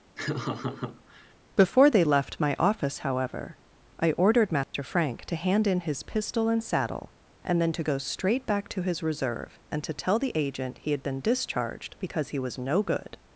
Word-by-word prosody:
Before 255 +8 +8
they 190 - +5
left 140 0 +2
my 145 -3 +2
office, 170 -7 +1
however, 130 -2 -3 0.4
I 165 -2 +3
ordered 210 0 +4
Master 140 0 -2
Frank 145 -3 -1
to 170 - -3
hand 190 +5 +2
in 180 -2 +2
his 150 -4 -4
pistol 225 +1 -1
and 225 0 +1
saddle - - -2 0.3
and 175 -2 +1
then 165 -1 +2
to 165 - -3
go 145 -3 0
straight 195 - -1
back 205 -1 -1
to 185 - -3
his 175 -2 -2
Reserve 135 -7 -3
and 150 0 -4
to 160 - -4
tell 185 +8 +1
the 265 +1 -1
Agent 135 -4 -3
he 150 - -3
had 145 -2 -1
been 135 -1 -3
discharged 245 - -2
because 165 -6 -3
he 140 - -3
was 130 0 -5
no 140 +10 +1
good. - - -4
165 Hz, 180 wpm, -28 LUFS, 140-200 Hz, 0.4 s, Before